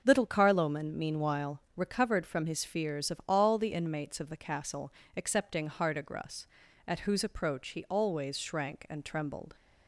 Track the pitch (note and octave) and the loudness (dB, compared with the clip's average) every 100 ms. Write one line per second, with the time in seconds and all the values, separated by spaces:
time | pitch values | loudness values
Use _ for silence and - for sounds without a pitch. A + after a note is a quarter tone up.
0 | A#3+ C4+ A3 G#3 G3 F#3+ D#3 D3 D#3 D#3 | 8 6 6 6 6 6 2 -2 -4 -4
1 | D#3 D#3 D3+ D3 C#3+ D3 _ - F3+ - | -2 0 0 -2 -4 -8 _ -8 -6 0
2 | B3 G#3 E3+ E3+ D#3+ D#3+ - E3+ D#3 D3 | 2 2 0 -4 -2 -4 -4 -4 -2 -4
3 | C#3+ E3 - G3 G#3 A3 A3 E3+ E3+ D3+ | -4 -6 2 4 6 4 0 0 -2 -2
4 | D3 - D3+ D#3+ - D3 - C#3+ C#3 - | -6 -8 -8 -8 -4 -4 -4 -8 -10 -14
5 | - - - G#3+ - E3 D3+ - E3 D3+ | -10 -6 0 0 0 -4 -4 0 0 0
6 | D#3 - - - - - - _ - F3 | -6 -10 -8 -12 -16 -20 -20 _ -6 -4
7 | - G3+ G#3+ - E3 C3 - - - G3 | 0 0 -2 -2 -2 -2 -6 -10 -2 0
8 | A3 D#3+ C#3 C#3 - D#3+ C#3+ - - D3+ | 2 0 -2 -4 -4 -2 -4 -6 -10 -10
9 | - D#3 D3 - - - _ _ | -4 -4 -4 -6 -12 -18 _ _